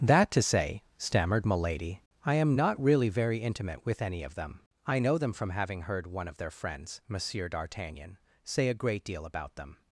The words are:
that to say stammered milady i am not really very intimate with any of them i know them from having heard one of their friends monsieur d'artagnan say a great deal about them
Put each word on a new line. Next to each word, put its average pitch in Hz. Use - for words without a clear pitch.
that 151
to 131
say 90
stammered 98
milady 85
i 143
am 151
not 165
really 135
very 113
intimate 107
with 117
any 90
of -
them 76
i 135
know 131
them 135
from 101
having 95
heard 92
one 90
of 80
their 82
friends -
monsieur 95
d'artagnan 82
say -
a 123
great 110
deal 82
about 78
them 71